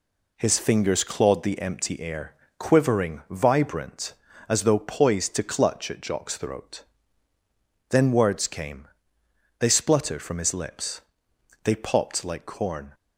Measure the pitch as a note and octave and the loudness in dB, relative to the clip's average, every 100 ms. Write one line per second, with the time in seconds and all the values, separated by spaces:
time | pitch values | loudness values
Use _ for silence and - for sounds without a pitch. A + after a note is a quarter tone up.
0 | _ _ _ _ A2+ - - A2 G2 F#2 | _ _ _ _ 0 0 2 2 2 0
1 | - - G#2 F#2+ G2+ - F#2 E2+ - F2+ | -2 4 4 4 0 -4 -6 -6 -6 -6
2 | E2 D#2+ D2 _ _ _ - D#3+ D3 G#2 | -8 -8 -10 _ _ _ 4 4 6 0
3 | F2 D2+ - G2 B2 C#3+ D3 E2 C2+ - | -2 -6 -14 0 2 4 0 -4 -10 -10
4 | - - _ - - A2 G#2 G#2 - - | -12 -12 _ -20 -2 0 2 2 0 2
5 | C#3+ G2 - - - - A2 - - - | 2 4 -2 -4 -4 0 0 0 -12 -10
6 | - C#2+ - - C2+ C2 _ - _ _ | -8 -8 -6 -10 -8 -10 _ -20 _ _
7 | _ _ _ _ _ _ _ _ _ C3 | _ _ _ _ _ _ _ _ _ 2
8 | C3 A#2+ A2 F#2+ - - D2 C#2 C#2+ _ | 4 4 2 0 -6 -6 -10 -12 -20 _
9 | _ _ _ _ _ _ A#2 - - D3+ | _ _ _ _ _ _ 0 2 4 2
10 | - D2 - E2+ E2 F#2 D2 - - - | 2 -10 -6 -4 -4 -4 -10 -10 -12 -12
11 | _ _ _ _ _ _ - A2 - A2+ | _ _ _ _ _ _ -2 -2 2 0
12 | - - F2 E2 - - G2+ D#2 C#2 _ | 0 -8 -8 -10 -10 -6 -6 -6 -12 _
13 | _ | _